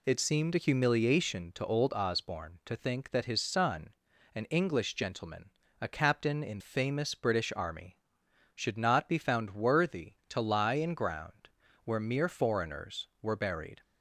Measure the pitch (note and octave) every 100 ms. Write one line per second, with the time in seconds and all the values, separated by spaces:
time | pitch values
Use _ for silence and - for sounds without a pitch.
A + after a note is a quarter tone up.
0 | - B2+ - D3+ D#3+ F3 - C3 B2 A#2
1 | A2+ D3+ - F#2+ E2+ - G#2+ A2+ C3+ G#2+
2 | F#2+ F2 - E2 D#2 F2 - A#2 C3 B2+
3 | - B2 A#2+ A#2+ - F#3+ F3 E2 - _
4 | _ _ _ A2 A2 D#3+ F#3+ C#3 G2+ -
5 | G2 - E2+ D#2+ F2+ _ _ _ A#2 -
6 | D3 C#3+ D3 D3 B2+ G#2 - - C3+ C#3+
7 | D3 - A#2+ A2+ A2+ G2+ F2 D#2+ F2+ _
8 | _ _ _ _ _ - - G#2+ A#2 C3
9 | - E3 - A#2 G#2+ F#2+ A2+ D3+ F3 F2+
10 | - _ _ - A2 G#2+ G#2+ C#3+ D#3+ E3
11 | G2+ D#2+ E2+ _ - _ _ _ - A2
12 | G#2+ B2+ F3 - A#2+ G#2 E2 D2 - -
13 | - _ A2 G#2 G2+ E2 D2+ - _ _